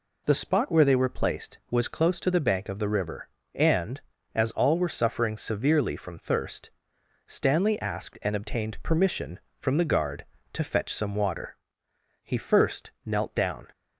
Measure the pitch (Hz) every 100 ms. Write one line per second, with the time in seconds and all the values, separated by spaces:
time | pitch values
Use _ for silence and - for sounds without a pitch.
0 | _ _ - 139 - 185 285 160 139 131
1 | 127 - 95 73 - - _ 120 117 -
2 | 165 185 - 170 127 95 98 101 104 104
3 | 82 69 - _ _ - 160 101 87 131
4 | _ _ _ - 113 - 127 170 175 -
5 | 117 - 113 107 - 104 131 156 104 76
6 | - 85 - 107 67 - - _ _ _
7 | _ _ _ - 135 151 208 214 101 90
8 | - - 107 104 101 120 110 - - 160
9 | 190 - 67 92 _ _ - 143 165 90
10 | 73 71 - _ _ - 151 87 - -
11 | 101 101 98 85 - - _ _ _ _
12 | _ _ - 123 - 208 107 - - _
13 | 113 104 104 - 92 67 60 _ _